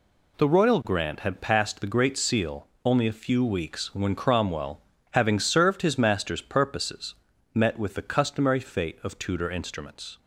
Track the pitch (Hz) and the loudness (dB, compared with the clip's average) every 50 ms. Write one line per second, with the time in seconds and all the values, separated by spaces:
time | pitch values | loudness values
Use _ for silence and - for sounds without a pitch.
0 | _ _ _ _ _ _ _ - 151 143 156 185 208 240 240 175 120 - 95 85 | _ _ _ _ _ _ _ 2 4 4 6 6 6 6 4 2 0 0 0 0
1 | 80 76 - - - 101 95 - - - 110 107 107 - - - - 95 - 120 | 0 -2 -6 -4 -4 -4 -4 -4 0 2 2 4 4 0 -4 -8 -8 -2 0 2
2 | 127 135 135 - - - 127 113 87 76 71 71 - _ _ _ _ 123 127 123 | 2 2 0 -2 -2 0 0 0 -2 -2 -6 -10 -14 _ _ _ _ 2 2 4
3 | 113 110 107 - - - 123 123 127 120 98 90 80 78 - - - - - 98 | 2 0 -2 -6 -4 0 0 2 2 0 0 -2 -4 -6 -8 -10 -10 -8 -4 -2
4 | 101 101 95 - - 139 123 113 107 95 85 76 71 69 76 - _ _ _ _ | -2 -2 -2 0 2 2 2 2 2 0 -2 -4 -4 -6 -8 -12 _ _ _ _
5 | _ _ - 127 113 110 107 101 - - - 160 170 190 190 - - 165 131 - | _ _ 0 2 2 4 2 0 0 2 2 4 4 2 2 0 -2 -2 0 2
6 | 120 107 104 95 - - 87 - - _ - 135 139 139 - 87 - - - - | 2 2 2 0 -2 -6 -6 -6 -8 _ 0 0 0 0 -2 -8 -8 -8 -8 -12
7 | - - - _ _ _ _ _ _ _ _ 113 110 113 - 117 107 98 - - | -14 -16 -16 _ _ _ _ _ _ _ _ 2 2 2 0 -2 -6 -4 -4 -6
8 | - - - - 143 - - - 139 135 131 131 123 - - 95 85 80 - - | -8 -2 -2 -2 -2 0 -2 0 0 2 0 0 -4 -4 -4 -4 -4 -4 -6 -8
9 | - 98 - _ - - 92 82 87 82 90 87 80 - - - 73 71 - - | -10 -10 -10 _ -6 -4 -2 -2 -2 -4 -4 -6 -6 -8 -10 -12 -14 -14 -16 -16
10 | - - - _ _ | -16 -16 -16 _ _